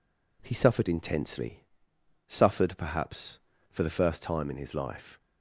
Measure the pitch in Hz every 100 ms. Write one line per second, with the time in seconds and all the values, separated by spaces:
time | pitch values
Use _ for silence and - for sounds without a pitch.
0 | _ _ _ _ - 120 123 117 95 82
1 | - 78 - - 58 - _ _ _ _
2 | _ _ _ - 104 - 92 - 76 80
3 | - - - - _ _ _ - 80 -
4 | 87 80 - 82 71 67 67 73 65 -
5 | - - _ _